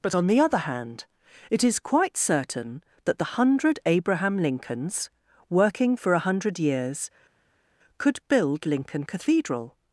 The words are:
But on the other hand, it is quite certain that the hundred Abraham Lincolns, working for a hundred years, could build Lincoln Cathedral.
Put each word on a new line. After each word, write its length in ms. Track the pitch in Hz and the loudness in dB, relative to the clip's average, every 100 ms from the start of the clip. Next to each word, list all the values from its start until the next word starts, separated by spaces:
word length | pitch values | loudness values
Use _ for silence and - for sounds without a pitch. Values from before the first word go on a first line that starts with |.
But 140 | 196 | 0
on 140 | 185 180 | 0 4
the 120 | 233 | 4
other 200 | 311 208 | 4 0
hand, 460 | 151 123 117 117 - _ _ - - | -2 -6 -8 -14 -20 _ _ -20 -4
it 120 | 226 | 2
is 160 | 247 - | 2 0
quite 380 | - 285 - - | 0 0 0 -2
certain 680 | - 151 131 127 117 127 _ _ | 0 0 -2 -8 -8 -12 _ _
that 160 | - - | -4 -2
the 180 | 170 - | -4 2
hundred 440 | 254 269 311 302 - | 4 4 2 0 2
Abraham 520 | 170 180 175 196 196 | 2 2 0 0 0
Lincolns, 720 | 156 127 - 120 156 - - _ _ _ _ | 0 -2 -6 -6 -6 -6 -10 _ _ _ _
working 460 | 180 208 - 247 247 | 2 2 2 0 2
for 180 | 185 | 2
a 60 | 175 | 0
hundred 380 | 185 190 214 175 | 0 -2 -2 -2
years, 520 | 151 135 127 143 - _ _ _ _ _ _ _ _ _ | 0 0 -4 -8 -12 _ _ _ _ _ _ _ _ _
could 220 | 277 - _ | -2 -2 _
build 380 | 269 151 151 160 | 2 2 -2 -2
Lincoln 380 | 143 135 151 | -2 -4 -8
Cathedral. 720 | 143 180 - 320 - 123 117 _ _ | -6 -4 0 0 0 -6 -6 _ _